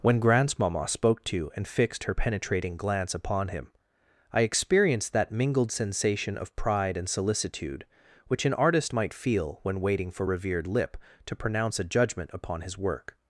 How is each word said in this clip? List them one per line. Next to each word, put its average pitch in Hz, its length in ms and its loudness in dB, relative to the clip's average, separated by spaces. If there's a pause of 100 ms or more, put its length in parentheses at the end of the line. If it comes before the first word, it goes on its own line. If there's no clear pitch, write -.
When 120 180 4
Grandmamma 113 680 4
spoke - 380 4
to 82 300 -2
and 101 120 -4
fixed - 380 0
her 95 100 -2
penetrating 92 640 0
glance 98 360 -2
upon 98 360 -2
him, 73 220 -8 (600)
I 113 100 4
experienced 151 720 2
that 110 180 0
mingled 127 420 2
sensation 104 680 -2
of - 180 -10
pride 98 400 0
and 90 120 -4
solicitude 95 760 -2 (440)
which - 180 -2
an 135 80 2
artist 156 400 2
might 110 220 -2
feel 90 480 -2
when 95 180 -2
waiting 95 320 0
for 95 140 -4
revered 92 420 -2
lip 98 320 -2 (280)
to - 100 -6
pronounce 110 440 -2
a 95 40 -2
judgment 104 500 0
upon 87 280 -8
his 90 140 -10
work. 92 400 -4 (140)